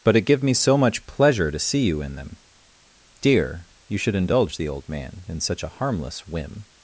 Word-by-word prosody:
But 110 0 +5
it 115 - +7
give 145 +1 +3
me 135 -2 +2
so 130 +3 +5
much 125 -5 +1
pleasure 125 - +3
to 75 - -6
see 140 - +1
you 80 -6 0
in 70 -1 -9
them, 70 +2 -14 0.8
dear. 85 +1 +2 0.2
You 100 - -4
should 110 +1 -1
indulge 90 -3 +1
the 80 - -4
old 70 -2 -9
man 75 +5 -10
in 80 -3 -8
such - - -2
a - - -7
harmless - - -6
whim." 85 +6 -9
90 Hz, 210 wpm, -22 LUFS, 75-120 Hz, 0.8 s, it